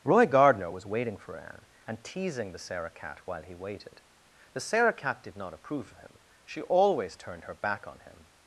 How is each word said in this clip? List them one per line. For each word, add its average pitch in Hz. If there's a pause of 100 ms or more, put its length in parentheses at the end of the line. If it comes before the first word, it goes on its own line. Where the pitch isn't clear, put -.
Roy 208
Gardner 131
was 92
waiting 107
for -
Anne - (200)
and 110
teasing 127
the 87
Sarah 85
cat -
while 85
he 90
waited. 95 (520)
The 135
Sarah 226
cat -
did 98
not 92
approve 127
of -
him. - (260)
She -
always 175
turned 87
her 87
back 101
on 67
him. - (180)